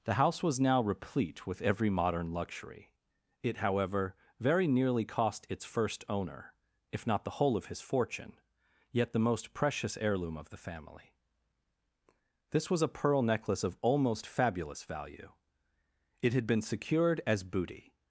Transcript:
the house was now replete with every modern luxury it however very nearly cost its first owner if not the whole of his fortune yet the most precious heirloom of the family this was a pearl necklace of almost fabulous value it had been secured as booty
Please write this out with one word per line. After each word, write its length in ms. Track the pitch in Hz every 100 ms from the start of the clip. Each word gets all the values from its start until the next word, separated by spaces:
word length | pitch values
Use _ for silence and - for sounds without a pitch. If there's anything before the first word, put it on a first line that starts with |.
the 120 | -
house 260 | 107 151 -
was 180 | 175 127
now 220 | 135 131
replete 640 | 107 90 - - 87 -
with 160 | - 90
every 300 | 92 101 110
modern 420 | 92 87 85 85
luxury 600 | 85 85 - - - - _ _ _ _ _
it 140 | 120 -
however 580 | 101 98 95 98 95 - _ _
very 280 | 120 175 180
nearly 380 | 127 131 123
cost 400 | 107 - 110 - -
its 160 | -
first 400 | - - 107 - -
owner 460 | 101 87 69 - _ _ _ _
if 140 | 110
not 180 | - 101
the 140 | - -
whole 180 | 143
of 120 | 104 -
his 140 | -
fortune 600 | - 131 113 - - - _ _ _ _ _
yet 220 | 117 117
the 120 | 113
most 280 | 117 113 -
precious 440 | - 147 - 104 -
heirloom 400 | 107 98 85 80
of 120 | 78
the 140 | -
family 500 | - 82 76 - - _ _ _ _ _ _ _ _ _ _ _ _ _ _
this 200 | - -
was 120 | 180
a 60 | 156
pearl 340 | - 143 143
necklace 420 | 117 110 - 95
of 140 | 98 -
almost 440 | 113 143 131 107
fabulous 580 | - - 123 90 76 71
value 480 | - 78 73 73 82 _ _ _ _ _ _ _ _ _
it 120 | 127
had 140 | 127 113
been 160 | 113
secured 580 | 107 107 - 156 170 160 -
as 160 | 107
booty 500 | 92 95 85 - - _ _